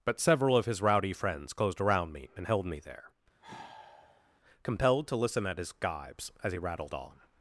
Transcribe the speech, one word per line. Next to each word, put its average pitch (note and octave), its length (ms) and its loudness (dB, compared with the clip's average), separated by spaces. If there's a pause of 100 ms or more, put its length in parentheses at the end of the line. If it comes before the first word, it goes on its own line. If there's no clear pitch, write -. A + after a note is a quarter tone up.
But A#2 140 0
several C3+ 360 4
of A2+ 100 6
his G#2 160 -2
rowdy G2+ 320 4
friends D2+ 400 -4
closed G2 280 0
around F#2 320 2
me D2 240 -12
and F2+ 100 -8
held G2 180 2
me D#2+ 140 -4
there, - 320 -16 (1500)
compelled B2+ 460 2
to B2+ 80 -2
listen A2+ 300 0
at F2+ 120 -4
his F2+ 140 -6
gibes D2 580 -6 (140)
as G2 80 -2
he F2+ 60 -4
rattled E2 360 -6
on. - 280 -12 (180)